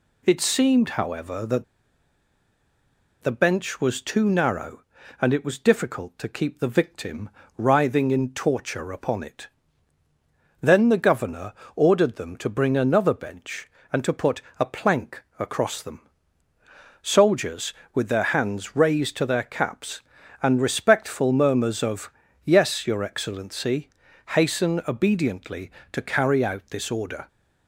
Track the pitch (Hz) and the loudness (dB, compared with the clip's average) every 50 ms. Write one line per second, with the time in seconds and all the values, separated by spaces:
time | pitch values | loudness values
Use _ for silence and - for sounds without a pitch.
0 | _ _ _ _ _ - 170 - - - - - 262 269 262 247 233 - - - | _ _ _ _ _ 2 2 2 0 -2 0 2 2 4 4 4 2 2 -2 -4
1 | 87 85 85 82 80 87 90 98 110 113 123 127 123 _ _ _ _ _ _ _ | -4 -4 -6 -8 -8 -8 -8 -8 -2 -2 -2 -2 -2 _ _ _ _ _ _ _
2 | _ _ _ _ _ _ _ _ _ _ _ _ _ _ _ _ _ _ _ _ | _ _ _ _ _ _ _ _ _ _ _ _ _ _ _ _ _ _ _ _
3 | _ _ _ _ _ 139 117 - 180 175 180 196 - - - - 143 131 123 - | _ _ _ _ _ -6 0 2 2 2 2 0 -4 -8 -6 -2 -2 -2 -2 -2
4 | _ - - 220 220 208 185 180 160 127 98 80 76 78 - - _ _ _ - | _ -2 0 2 2 4 4 4 2 2 0 -2 -6 -12 -14 -18 _ _ _ -20
5 | - - - _ - 127 131 143 - 143 131 - _ 156 165 - - 127 - - | -20 -20 -4 _ 0 2 2 0 -2 -6 -10 2 _ 2 2 2 0 -8 -8 -10
6 | 90 87 _ - - 110 - - 151 147 - _ 143 127 120 175 165 - _ - | -12 -12 _ -12 -12 -10 -6 -4 -6 -6 -4 _ -6 0 2 0 0 0 _ -12
7 | - 92 78 82 104 - _ - - _ _ - 110 131 135 147 147 131 117 147 | -10 -10 -10 -10 -12 -14 _ -20 -20 _ _ -2 2 4 4 4 4 2 2 2
8 | 135 135 135 131 131 127 131 - - 160 135 110 - - - 90 80 92 92 - | 2 2 2 0 0 -2 -6 -2 0 0 0 0 -4 -8 -10 -10 -10 -10 -12 -8
9 | - - 117 98 78 71 _ - - - _ _ _ _ _ _ _ _ _ _ | -4 -4 -4 -4 -6 -12 _ -18 -20 -20 _ _ _ _ _ _ _ _ _ _
10 | _ _ _ _ _ _ _ _ _ _ _ _ - 131 175 196 226 233 226 190 | _ _ _ _ _ _ _ _ _ _ _ _ 4 6 6 6 6 4 2 4
11 | - 196 156 120 123 95 80 82 92 107 - - - - _ - 143 165 196 170 | 4 2 2 2 -2 -8 -8 -10 -12 -14 -14 -18 -20 -16 _ 2 4 4 4 4
12 | 175 123 113 - 85 85 92 - - 120 104 135 135 135 135 139 131 131 151 208 | 2 -2 -2 -8 -12 -12 -12 -8 -8 -6 -2 0 0 2 2 2 2 4 2 2
13 | 202 170 117 - - - - 90 _ - - - - _ _ _ _ _ - 139 | 2 2 -2 -2 -6 -16 -16 -16 _ -14 -14 -14 -16 _ _ _ _ _ -6 -2
14 | 127 - 160 - - 143 127 - _ - _ - 127 - - - - 208 180 127 | -2 -4 -4 0 0 -2 -2 -2 _ -20 _ -4 -4 -4 -4 -2 0 0 0 0
15 | - - - - _ _ _ - 104 - - - 120 - - - - - 76 - | -2 -8 -18 -20 _ _ _ -10 -8 -6 -2 -4 -2 -4 -4 -10 -12 -14 -16 -16
16 | _ _ _ _ _ _ _ _ _ _ _ _ _ _ - - - - _ _ | _ _ _ _ _ _ _ _ _ _ _ _ _ _ -20 -20 -20 -20 _ _
17 | _ - - 196 202 214 196 - - 82 82 87 - - - - - _ _ 135 | _ 4 6 6 6 6 4 0 -4 -8 -8 -8 -10 -12 -12 -14 -20 _ _ -4
18 | 117 98 120 110 95 - - 156 120 101 101 101 98 - _ 131 160 156 156 151 | -2 0 0 0 0 2 0 0 0 -2 -4 -6 -8 -6 _ 2 2 2 2 -2
19 | 143 - - - 143 123 127 120 110 _ - - - - - _ - - - - | -2 -4 -4 -6 -2 -2 -2 -2 -4 _ -4 -4 -4 -4 -4 _ -16 -16 -16 -16
20 | _ _ _ - - - - _ - 131 131 123 131 123 - - _ - 220 214 | _ _ _ -20 -20 -20 -8 _ 0 2 2 2 0 -2 -2 0 _ 4 4 4
21 | - - - - 139 127 131 135 147 143 131 127 117 117 110 - 120 113 107 104 | 4 -14 -4 -2 0 2 4 4 4 4 4 2 0 0 -2 -2 -4 -4 -4 -6
22 | - - _ _ _ _ _ _ _ 147 165 196 170 - - - - 123 110 101 | -10 -16 _ _ _ _ _ _ _ 4 4 4 4 4 -4 -4 -4 -4 -2 -2
23 | 101 98 _ - - 117 101 95 95 95 - - - 123 123 147 - _ _ _ | -4 -6 _ -8 -8 -8 -8 -10 -12 -12 -12 -8 -4 -4 -4 -4 -6 _ _ _
24 | _ _ _ _ _ - - 160 165 147 - - 185 170 165 170 - - 127 113 | _ _ _ _ _ -2 2 2 2 2 0 -2 -2 0 -2 -2 -4 -6 -2 0
25 | 185 202 208 175 160 120 95 95 _ - 90 87 95 - _ - - _ - 131 | 0 0 2 0 -2 -4 -4 -6 _ -12 -12 -12 -12 -14 _ -20 -20 _ -10 -10
26 | - - - 147 135 135 139 135 123 101 95 98 _ _ - 101 - - 120 113 | -8 -4 -2 0 0 2 2 0 0 -2 -4 -8 _ _ -12 -10 -8 -6 -6 -6
27 | 104 95 90 - - _ _ _ _ _ _ _ _ | -6 -8 -10 -14 -14 _ _ _ _ _ _ _ _